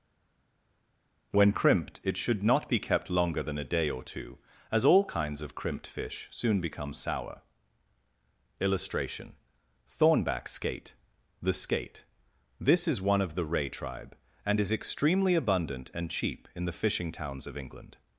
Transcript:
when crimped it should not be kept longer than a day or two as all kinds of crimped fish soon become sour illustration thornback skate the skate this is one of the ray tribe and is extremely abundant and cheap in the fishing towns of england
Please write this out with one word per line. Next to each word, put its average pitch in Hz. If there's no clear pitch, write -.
when 101
crimped 110
it 95
should 101
not 123
be 117
kept -
longer 85
than 73
a 73
day 80
or 64
two 62
as 113
all 185
kinds 78
of 73
crimped 78
fish -
soon 107
become 76
sour 64
illustration 82
thornback 104
skate -
the 92
skate -
this 147
is 120
one 98
of 82
the 85
ray 76
tribe 62
and 104
is 98
extremely 180
abundant 87
and 85
cheap -
in 87
the 87
fishing 90
towns 69
of 67
england 62